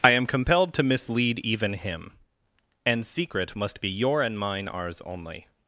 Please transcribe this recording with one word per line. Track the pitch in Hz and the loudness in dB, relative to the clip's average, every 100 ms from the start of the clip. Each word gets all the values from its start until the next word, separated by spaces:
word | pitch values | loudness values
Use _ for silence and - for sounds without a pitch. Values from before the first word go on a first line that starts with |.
I | 123 | 6
am | 123 | 6
compelled | 123 131 131 175 185 | 2 0 4 4 4
to | 160 | 2
mislead | 135 131 - 117 120 113 | 2 2 0 0 2 0
even | 113 110 104 | -2 0 -2
him, | 101 101 82 85 - _ _ _ _ _ _ - | -2 -6 -8 -10 -20 _ _ _ _ _ _ 0
and | 117 | 0
secret | 113 - 175 101 90 | 0 -4 -2 -2 -4
must | 104 101 - | -2 -4 -2
be | 98 | -4
your | 95 127 147 | 0 0 2
and | 120 107 | -2 -2
mine | 101 98 98 | -4 -4 -6
ours | 90 87 85 | -6 -6 -8
only. | - 90 82 78 - _ | -10 -10 -10 -14 -16 _